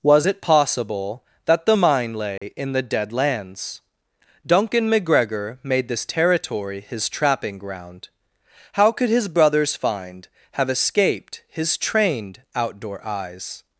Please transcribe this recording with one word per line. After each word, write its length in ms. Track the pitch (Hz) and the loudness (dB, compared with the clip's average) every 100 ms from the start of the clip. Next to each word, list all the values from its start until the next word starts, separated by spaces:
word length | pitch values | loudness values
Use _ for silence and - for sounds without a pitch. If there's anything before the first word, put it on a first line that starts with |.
Was 240 | 147 147 160 | 6 6 4
it 140 | 196 | -2
possible 840 | - 156 143 - 107 101 98 120 _ _ | 4 4 4 -2 -4 -6 -6 -10 _ _
that 220 | - 165 - | 0 2 4
the 100 | |
mine 400 | 214 175 135 117 | 4 4 2 -2
lay 380 | 113 104 98 101 - | -4 -6 -6 -10 -8
in 160 | 135 | -2
the 120 | 131 | -2
Dead 280 | 123 117 107 | -2 -4 -2
Lands? 720 | 120 143 120 95 95 - - _ _ _ _ _ _ - | 0 0 -2 -6 -12 -14 -14 _ _ _ _ _ _ 2
Duncan 420 | 175 214 233 220 | 2 4 0 2
MacGregor 720 | 220 165 147 113 107 104 127 | 0 4 2 2 -4 -6 -10
made 240 | 139 131 120 | -2 -2 0
this 180 | 120 - | -6 -4
territory 800 | 160 175 175 - 110 98 98 - | 0 2 2 -2 -6 -4 -8 -8
his 220 | 113 - | -8 -6
trapping 480 | - 147 135 110 98 | 0 0 0 -4 -8
ground. 520 | 98 92 90 90 - _ _ _ _ _ - | -10 -10 -12 -16 -20 _ _ _ _ _ -8
How 180 | - 208 | 2 2
could 180 | 226 247 | 4 2
his 180 | 240 202 | 2 2
brother's 460 | 160 156 151 151 | 4 4 4 0
find 560 | - 120 104 92 92 - _ _ | -2 -4 -4 -8 -14 -20 _ _
have 180 | - 131 | -4 -2
escaped 760 | 127 - - 190 104 _ - _ | 0 0 2 0 0 _ -20 _
his 280 | - 165 - | -6 -4 -4
trained 640 | - 214 208 127 101 95 _ | -2 0 0 -2 -6 -14 _
outdoor 520 | 127 117 98 107 98 110 | -4 -4 -6 -10 -10 -6
eyes? 580 | 101 92 92 - - _ | -6 -8 -12 -14 -16 _